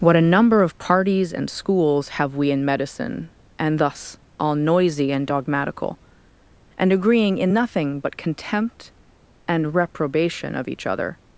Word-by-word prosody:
What 170 -1 +7
a 165 - +6
number 205 +5 +6
of 170 - -2
parties 190 0 +2
and - - -4
schools 150 -8 0
have 140 -2 -1
we 145 0 +1
in 140 -1 0
medicine, 140 +3 -4 0.3
and 155 0 0
thus€" 145 -3 -2 0.2
all 150 -1 0
noisy 155 -2 +2
and 140 0 -2
dogmatical, 140 0 -3 0.8
and 185 0 +2
agreeing 205 +1 +3
in 185 +1 +1
nothing 190 -11 0
but - - -6
contempt 210 - -5 0.5
and 160 -2 -1
reprobation 165 -1 -1
of - - -5
each - - -7
other - - -4
165 Hz, 150 wpm, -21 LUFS, 145-185 Hz, 0.8 s, What